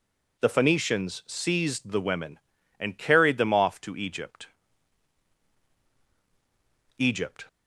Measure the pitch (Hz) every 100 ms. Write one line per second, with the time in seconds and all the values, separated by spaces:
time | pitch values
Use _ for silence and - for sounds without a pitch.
0 | _ _ _ _ 120 - 135 165 - 107
1 | 92 - - - - 175 165 123 98 104
2 | 92 90 78 73 _ _ _ _ 104 95
3 | - 156 156 127 110 104 95 - - 90
4 | 98 87 73 _ - _ _ _ _ _
5 | _ _ _ _ _ _ _ _ _ _
6 | _ _ _ _ _ _ _ _ _ _
7 | 127 98 78 - - _